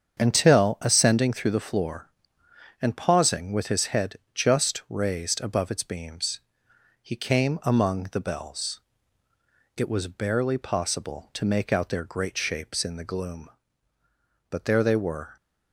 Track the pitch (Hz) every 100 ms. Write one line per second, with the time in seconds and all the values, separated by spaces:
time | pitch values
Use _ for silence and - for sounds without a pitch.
0 | _ - 117 - 165 127 101 - 120 -
1 | 117 113 127 110 107 104 - 107 80 82
2 | - _ _ _ _ - - _ 120 -
3 | - 180 160 80 90 104 - 101 - 120
4 | 98 - _ - 123 139 - - _ 101
5 | 101 90 85 - 110 104 90 101 - 87
6 | 82 82 - - _ _ _ _ _ _
7 | - 117 - 127 135 156 131 120 98 92
8 | 95 101 90 76 73 - - - _ _
9 | _ _ _ _ _ _ _ - 120 110
10 | 90 - 104 113 127 131 - 95 87 -
11 | 73 73 - - 104 104 - 95 87 90
12 | 85 92 95 - - 78 80 - 90 85
13 | 85 92 92 82 78 _ _ _ _ _
14 | _ _ _ _ _ 90 - 110 113 110
15 | 95 78 78 - _ _ _